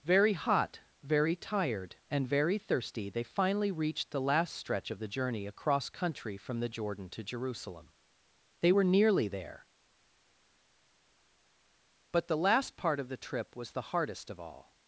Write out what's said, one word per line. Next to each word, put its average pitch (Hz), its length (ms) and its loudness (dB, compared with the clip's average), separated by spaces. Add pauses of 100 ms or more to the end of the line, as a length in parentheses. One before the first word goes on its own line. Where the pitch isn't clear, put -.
Very 196 300 6
hot, 170 460 0 (240)
very 151 320 2
tired, 127 600 -4 (120)
and 143 180 0
very 147 300 2
thirsty, 120 520 -2
they 117 140 -4
finally 202 480 0
reached 156 400 -2
the 139 100 -2
last 143 340 0
stretch - 340 -4
of 101 100 -6
the 107 80 -4
journey 120 380 -2
across 139 440 -2
country 135 480 -4
from 117 220 -6
the 120 100 -2
Jordan 104 420 -6
to 110 120 -10
Jerusalem. 113 680 -8 (680)
They 175 100 6
were 196 160 6
nearly 185 420 6
there. 92 400 -8 (2500)
But 170 160 2
the 156 80 2
last 202 400 2
part 151 220 0
of 127 100 -6
the 131 80 -6
trip - 400 -6
was 120 160 -10
the - 200 -6
hardest 139 380 -4
of 90 100 -10
all. 73 360 -16 (100)